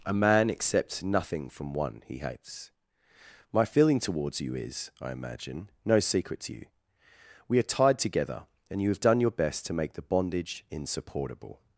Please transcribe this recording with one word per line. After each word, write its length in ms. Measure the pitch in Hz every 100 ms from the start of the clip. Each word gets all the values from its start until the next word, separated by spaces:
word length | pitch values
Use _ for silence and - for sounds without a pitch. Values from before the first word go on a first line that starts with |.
A 100 | -
man 360 | 101 104 107 110
accepts 540 | - - 98 - -
nothing 440 | 90 98 87 80 65
from 260 | - 73
one 280 | 71 69 55 -
he 100 | 64
hates. 540 | 69 62 - - - _ _ _ _ _ - - _
My 120 | 107
feeling 340 | 113 147 156 135
towards 420 | - 80 73 -
you 140 | 67
is, 340 | 64 58 - - _
I 120 | 64
imagine, 580 | 64 62 60 - 69 101 _
no 140 | 110 110
secret 400 | - 95 - -
to 120 | -
you. 160 | 110 - _ _ _ _ _ - - _
We 100 | 120
are 40 |
tied 360 | - - 135 135
together, 480 | 104 82 69 58 - _ _
and 100 | 98
you 80 | 101
have 120 | 98
done 180 | 117 120
your 120 | 120
best 360 | - 78 - -
to 60 |
make 200 | 82 76
the 80 | -
bondage 640 | - 92 92 90 85 - _
insupportable." 920 | 78 71 - - 76 67 60 50 - _